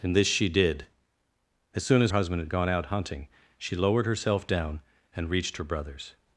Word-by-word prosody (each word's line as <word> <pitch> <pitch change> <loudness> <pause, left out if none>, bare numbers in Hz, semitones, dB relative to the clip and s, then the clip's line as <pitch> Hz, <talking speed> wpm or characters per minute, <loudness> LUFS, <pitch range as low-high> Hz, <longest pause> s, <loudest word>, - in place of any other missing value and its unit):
And 90 0 -1
this 100 -1 +6
she 100 0 +3
did. 90 -3 +2 0.9
As - - -4
soon 130 -2 +6
as 115 -4 +3
husband 90 -3 0
had 80 -1 -9
gone 90 -1 0
out 90 -1 0
hunting, 85 -7 -6 0.3
she - - -6
lowered 100 +6 +2
herself 110 -3 0
down 80 -4 -2 0.4
and 85 -1 -5
reached 90 0 -1
her 90 - -6
brothers. 75 -3 -8
90 Hz, 190 wpm, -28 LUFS, 85-100 Hz, 0.9 s, this